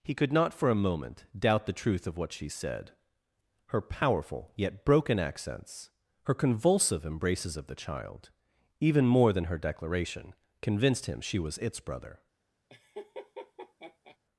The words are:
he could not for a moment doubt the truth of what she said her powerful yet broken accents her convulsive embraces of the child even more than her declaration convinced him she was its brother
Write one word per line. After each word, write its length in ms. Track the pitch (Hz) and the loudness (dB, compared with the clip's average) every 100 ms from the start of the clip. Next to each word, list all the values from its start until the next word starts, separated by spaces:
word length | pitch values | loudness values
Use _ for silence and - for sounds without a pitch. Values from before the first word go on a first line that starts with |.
he 120 | - | -6
could 180 | 139 143 | 0 4
not 200 | 156 165 | 4 2
for 160 | - 139 | 2 2
a 60 | |
moment 500 | 107 98 82 62 - - 98 | 4 2 0 -6 -14 -16 0
doubt 300 | 113 107 - | 2 4 0
the 60 | |
truth 340 | - 120 92 - | -2 0 0 -2
of 100 | 82 | -6
what 160 | 80 | -8
she 160 | - 76 | -6 -10
said 440 | - 73 57 50 _ _ _ _ _ _ _ _ | -6 -6 -6 -10 _ _ _ _ _ _ _ _
her 140 | 107 | -4
powerful 680 | - - 143 90 - 64 - - | -4 -2 0 0 -2 -10 -10 -4
yet 260 | 95 101 | -4 -2
broken 360 | - 147 151 107 | 4 4 4 0
accents 720 | 76 - - 58 - - - _ _ _ | 0 -6 -10 -10 -12 -18 -18 _ _ _
her 100 | - | -4
convulsive 720 | 131 135 113 170 196 - 85 | 0 2 4 4 4 2 0
embraces 500 | 80 78 92 90 90 | -4 -2 0 0 -2
of 120 | 78 69 | -8 -10
the 80 | |
child 560 | - - 69 50 - - _ _ _ _ _ | -12 -8 -8 -10 -16 -20 _ _ _ _ _
even 260 | 156 147 | 4 6
more 260 | 123 123 117 | 6 8 6
than 120 | 95 | 4
her 160 | 82 82 | -2 -2
declaration 760 | 80 76 80 87 85 - 80 - _ _ | -4 -4 -4 -2 -2 -8 -14 -20 _ _
convinced 460 | - 104 135 123 | -2 2 2 0
him 160 | - 62 | -4 -8
she 160 | - 104 | -4 -4
was 220 | 78 - | -4 -4
its 200 | 113 - | -6 -6
brother 420 | - 65 58 - _ _ _ _ _ - _ 415 - - - - - - 381 _ 339 _ - _ _ | -10 -10 -10 -20 _ _ _ _ _ -20 _ -16 -14 -16 -16 -18 -18 -20 -20 _ -20 _ -20 _ _